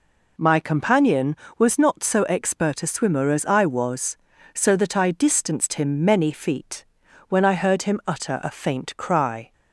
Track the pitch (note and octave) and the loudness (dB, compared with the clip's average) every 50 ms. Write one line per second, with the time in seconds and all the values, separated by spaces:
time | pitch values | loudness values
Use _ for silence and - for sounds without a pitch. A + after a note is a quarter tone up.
0 | _ _ _ _ _ _ _ - D#3+ D#3+ D#3+ D#3+ _ - D#3 D3 - - A#3+ C#4+ | _ _ _ _ _ _ _ 0 2 2 2 2 _ 0 -2 -2 2 2 4 4
1 | C#4+ A#3+ D#3 C3 C3 C#3+ D3+ _ - - - _ A3 A#3+ - - D4+ C#4+ - - | 4 4 4 2 0 -2 -4 _ -10 -20 0 _ 2 2 4 2 2 2 0 -2
2 | - - - G#3+ G3 - F#3 - - - - _ E3+ D#3 C#3 - - D#3 - - | -6 0 0 0 0 0 -2 -4 -4 -8 -4 _ -2 -2 -2 -4 -8 -8 -4 -2
3 | - - C#3+ C3+ C3+ C#3+ D3 D3+ - - G3 G#2+ - D#3 B2 B2 B2 B2 B2 B2+ | 0 0 2 2 2 0 0 0 0 0 2 2 2 2 0 -2 -2 -2 -4 -6
4 | - - - _ _ _ _ _ - - _ - - G#3+ G3 F#3 G#3 F#3 - G3+ | -8 -10 -10 _ _ _ _ _ -20 -16 _ -2 2 2 2 2 0 0 0 0
5 | F#3 F3+ F3 _ C#4+ D4 - - - - D#3 B2+ - - - - D3 C#3+ C#3+ C#3+ | 0 0 0 _ 0 2 2 0 -2 -2 -4 -4 -4 -6 -4 -4 -2 -2 0 0
6 | D#3+ G3 G#3+ G3 D#3 D3+ D3 - - F3+ C#3 - - _ - - _ _ _ _ | 2 2 4 4 2 0 -2 -4 -4 -4 -4 -4 -8 _ -16 -16 _ _ _ _
7 | _ _ _ - _ _ F#3+ F#3+ F#3+ G3 F#3+ E3 E3+ F#3+ F#3+ F#3+ - G#3 G3 - | _ _ _ -20 _ _ 0 2 4 4 2 2 0 0 0 0 0 -4 -4 -4
8 | _ - D3+ - - - C3+ - - - - - - D#3 C3+ B2+ - - - - | _ -6 -6 -6 -6 -6 -6 -6 -6 -10 -10 -6 -4 -4 -4 -4 -6 -10 -14 -14
9 | - - F#3 D#3+ C#3 A#2+ A2+ A2+ A#2+ _ _ _ _ _ | -4 0 0 0 0 -2 -4 -10 -14 _ _ _ _ _